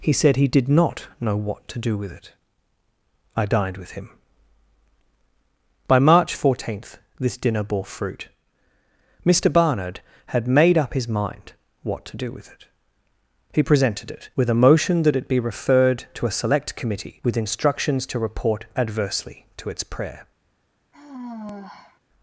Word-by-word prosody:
He 150 - +2
said 145 0 +4
he 140 +1 +3
did 135 -1 +2
not 155 +3 +2
know 105 -3 -1
what 105 0 -6
to - - -8
do 115 -2 -2
with 100 -2 -7
it. - - -19 1.0
I 115 - 0
dined 100 -3 -1
with 90 -2 -13
him." - - -12 1.8
By 130 - +6
March 165 +6 +6
fourteenth 120 -6 -2 0.2
this 125 0 -2
dinner 115 -4 -1
bore 100 -2 -4
fruit. - - -8 0.9
Mister 180 0 +4
Barnard 140 - +1 0.3
had 120 -1 -2
made 160 +7 +6
up 145 -5 0
his 130 -3 -2
mind 105 -3 -5 0.3
"what - - -5
to - - -13
do - - -6
with - - -16
it." - - -24 0.9
He 150 - +4
presented 130 -7 +2
it, - - -13
with 125 -2 +1
a 115 - +2
motion 155 - +5
that 150 -3 +4
it 130 - -3
be 130 -1 +1
referred 130 +1 +2
to - - -4
a 115 - -1
select 145 +8 -1
committee 110 -6 -7
with 120 -1 -1
instructions 130 +4 -1
to 125 - -4
report 110 0 -3
adversely 110 -5 -3
to - - -8
its - - -5
prayer. - - -10
125 Hz, 150 wpm, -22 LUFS, 110-140 Hz, 1.8 s, By